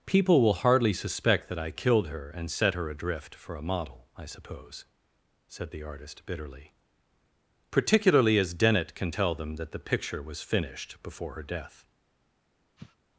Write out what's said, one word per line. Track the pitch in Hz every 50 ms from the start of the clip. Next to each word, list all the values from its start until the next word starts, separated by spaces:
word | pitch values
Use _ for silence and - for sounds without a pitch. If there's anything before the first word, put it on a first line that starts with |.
| _
"People | - - 190 190 190 175 139
will | 117 110 98
hardly | - - 123 127 131 120 110 92
suspect | - - 95 - - - 120 104 90 -
that | - 92 82
I | 80 80
killed | 80 - - 127 120 110 92
her | 76 73 76 71 73
and | 80 87 85 82
set | - - 110 98 85
her | 87 82 78
adrift | 76 76 85 87 85 78 - - -
for | - - - 87
a | 73
model, | 76 87 95 90 80 67 62 - - _ _
I | - 78
suppose," | 76 - - - - 85 - - - - - - _ _ _ _ _ _ _ _ _ _ _ _
said | _ - - 90 76
the | 78 78 76
artist | 76 73 69 67 71 - - _
bitterly; | - - 73 76 71 65 69 73 - _ _ _ _ _ _ _ _ _ _ _ _ _ _ _ _ _ _ _ _
"particularly | - 139 120 - 214 220 - 190 151 135 117 110 110 104
as | 95 85 87
Dennett | 85 110 110 110 92 82 - -
can | - 98 87
tell | 82 - 101 87 82
them | 76 80 78 78
that | 78 80 76 -
the | 76 -
picture | - 127 - - - - 76 71
was | 76 76 -
finished | - - - 98 78 65 - - - - - - -
before | - - - 87 76 64
her | 78 76
death." | 78 87 82 71 - - - _ _ _ _ _ _ _ _ _ _ _ _ _ _ _ _ _ _ _ _ - - _ _ _ _ _